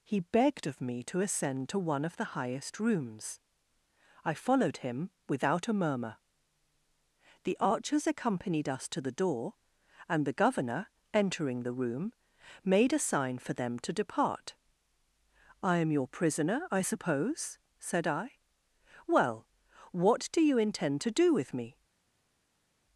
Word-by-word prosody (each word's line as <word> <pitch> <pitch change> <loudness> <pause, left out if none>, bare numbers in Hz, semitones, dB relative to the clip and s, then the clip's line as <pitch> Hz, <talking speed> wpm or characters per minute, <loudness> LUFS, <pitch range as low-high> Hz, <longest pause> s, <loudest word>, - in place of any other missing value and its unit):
He 205 -2 -1
begged 230 - +3
of 140 -3 -7
me 125 -1 -5
to 180 +9 -2
ascend 145 -9 -1
to 200 - 0
one 155 -5 -1
of 170 - -6
the 225 - -4
highest 130 +6 -5
rooms; 140 - -2 0.9
I 165 - +1
followed 250 - +2
him 135 - -6 0.2
without 165 - +1
a 230 - +1
murmur. 135 - -1 1.3
The - - -1
archers 300 +2 +2
accompanied 190 - -1
us 135 -2 -3
to - - -4
the 130 - -4
door, 175 -9 -2 0.5
and 160 -4 +2
the 145 +8 +3
governor, 175 - 0 0.3
entering 165 - +1
the 125 0 -4
room, 130 - -3 0.5
made 205 +9 +5
a 305 - +4
sign 130 - +1
for 125 - -6
them 120 -2 -3
to 190 - -5
depart. 275 - -1 1.1
'I 180 -3 +3
am 160 -2 +2
your 140 -4 +1
prisoner, 165 - 0
I 190 - +3
suppose?' 190 - -1 0.2
said - - -1
I; - - -2 0.7
'well, 330 -3 +3 0.4
what 190 +6 +3
do 360 - +3
you 295 -6 +6
intend 170 -10 +1
to 230 - 0
do 340 +6 +6
with 130 - -1
me?' 120 -2 -7
170 Hz, 145 wpm, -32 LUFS, 130-215 Hz, 1.3 s, you